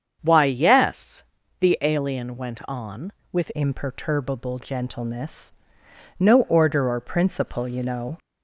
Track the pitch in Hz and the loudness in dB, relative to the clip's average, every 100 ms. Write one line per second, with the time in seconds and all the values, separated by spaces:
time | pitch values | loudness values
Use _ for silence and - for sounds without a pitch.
0 | _ _ 156 160 143 123 165 262 101 - | _ _ 4 4 4 2 4 6 4 -4
1 | - - _ _ _ _ 180 - 151 151 | -12 -16 _ _ _ _ 2 2 0 0
2 | 139 131 123 120 123 117 - 135 110 101 | -2 -4 -6 -8 -8 -8 -8 -8 -8 -10
3 | 180 _ _ 175 165 - 139 135 135 - | -12 _ _ -4 -2 -2 -2 -2 -6 -6
4 | - 147 135 131 127 127 - 131 123 - | -4 -2 -2 -6 -6 -8 -6 -4 -4 -6
5 | 117 117 143 - - _ _ _ _ - | -8 -6 -8 -8 -10 _ _ _ _ -20
6 | - - 190 254 - 165 160 147 127 123 | -20 2 6 6 6 4 4 2 0 -2
7 | - 175 185 - 135 - 123 123 123 123 | -2 0 0 0 -2 -2 -4 -4 -4 -4
8 | 123 160 _ _ | -6 -10 _ _